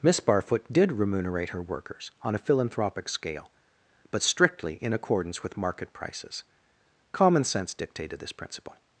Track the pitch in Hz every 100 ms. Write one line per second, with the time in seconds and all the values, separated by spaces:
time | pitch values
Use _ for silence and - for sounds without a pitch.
0 | 160 180 - 101 - 113 - 143 190 110
1 | 101 98 90 90 87 92 87 76 - -
2 | - _ 113 104 - 135 120 - 104 -
3 | - - 87 76 - _ _ _ _ _
4 | _ 104 - - 180 - 82 78 120 113
5 | - 104 85 - 90 - 92 - - -
6 | - - - - _ _ _ _ _ _
7 | _ - 190 170 131 104 92 - 80 -
8 | 78 73 - - 82 - - - _ _